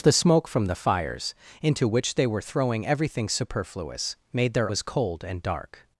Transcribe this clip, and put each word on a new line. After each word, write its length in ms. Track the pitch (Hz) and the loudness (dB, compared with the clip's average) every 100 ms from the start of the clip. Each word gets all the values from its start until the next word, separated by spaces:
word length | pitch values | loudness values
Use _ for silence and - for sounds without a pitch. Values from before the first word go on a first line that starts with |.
The 80 | 156 | 6
smoke 360 | - 175 160 - | 6 6 4 4
from 180 | 139 | -2
the 80 | 95 | 0
fires, 640 | 87 - 92 73 60 - - - - | 0 2 0 0 -6 -10 -12 -20 -4
into 260 | 156 143 120 | -2 2 2
which 280 | 117 - | 2 0
they 100 | - | 0
were 160 | 127 104 | 0 0
throwing 460 | - 151 131 110 107 | -2 -2 0 0 -2
everything 420 | 143 156 - 107 | -2 -2 -2 -2
superfluous, 880 | - 123 110 92 95 76 - - - _ | -2 -2 -4 -4 -8 -8 -6 -8 -8 _
made 220 | 123 123 | 0 0
their 160 | 120 | 2
was 160 | 104 104 | 0 -2
cold 420 | - 151 107 82 | -2 -2 -2 -4
and 200 | 90 92 | -6 -4
dark. 380 | 98 82 - - _ | -4 -4 -8 -20 _